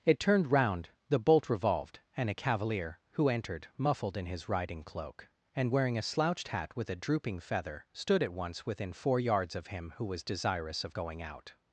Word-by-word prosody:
It 160 -1 +6
turned 200 -8 +5
round, 105 - +4 0.2
the 145 -2 +4
bolt 155 +5 +7
revolved, 115 -7 0 0.2
and 130 -3 0
a 100 - 0
cavalier, 105 - -1
who 150 -4 +4
entered, 105 -9 -3
muffled 130 -8 0
in 95 - -4
his 85 -2 -8
riding 85 -3 -2
cloak, - - -10 0.3
and 130 -2 +1
wearing 130 -1 +3
a 110 - -1
slouched 165 +3 +1
hat - - -5
with 115 -5 -4
a 95 - -2
drooping 120 - -1
feather, 85 - -5
stood 195 -2 +3
at - - -3
once 90 -1 -6
within 100 -5 -5
four 130 - +2
yards 100 -8 +1
of 90 -3 -7
him 85 -5 -9
who 120 - -3
was 90 -5 -5
desirous 80 -1 -1
of - - -10
going 80 0 -6
out. 80 -3 -11
105 Hz, 200 wpm, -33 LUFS, 90-135 Hz, 0.3 s, bolt